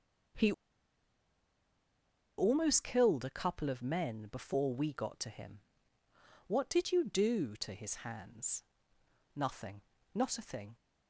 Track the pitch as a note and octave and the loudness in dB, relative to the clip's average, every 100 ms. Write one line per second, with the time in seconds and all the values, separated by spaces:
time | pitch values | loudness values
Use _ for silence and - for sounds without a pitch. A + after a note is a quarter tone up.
0 | _ _ _ - G#3+ - _ _ _ _ | _ _ _ 2 2 2 _ _ _ _
1 | _ _ _ _ _ _ _ _ _ _ | _ _ _ _ _ _ _ _ _ _
2 | _ _ _ - G3 C#4+ D#4+ - - B3 | _ _ _ 0 2 4 4 2 2 4
3 | A#3+ C#3+ - - F3+ - D3 B2 B2 E3+ | 4 4 -2 -2 -4 -2 -4 -2 -2 0
4 | D3 A2 G#2+ B2 - C#3 C#3+ B2 D3+ C3+ | -2 -4 -8 -10 -2 0 0 0 -2 -2
5 | A2 - A#2 - - G2+ _ _ _ _ | -6 -6 -10 -10 -14 -14 _ _ _ _
6 | _ _ - - - A3+ C4+ E4+ - F4+ | _ _ -20 -20 0 0 4 2 4 2
7 | B3+ - G#3+ A#3 B2+ G#2+ - F#2+ G#2+ - | 4 4 4 4 0 -4 -10 -6 -6 -4
8 | A#2 A2 - A2+ - - _ _ _ _ | -6 -8 -12 -8 -6 -6 _ _ _ _
9 | _ _ _ C#3+ C#3 - G#2 G2+ _ _ | _ _ _ -4 -4 -2 -10 -12 _ _
10 | _ G3 B3+ - - A2+ G#2 A#2 _ _ | _ -2 -2 -2 -6 -10 -10 -16 _ _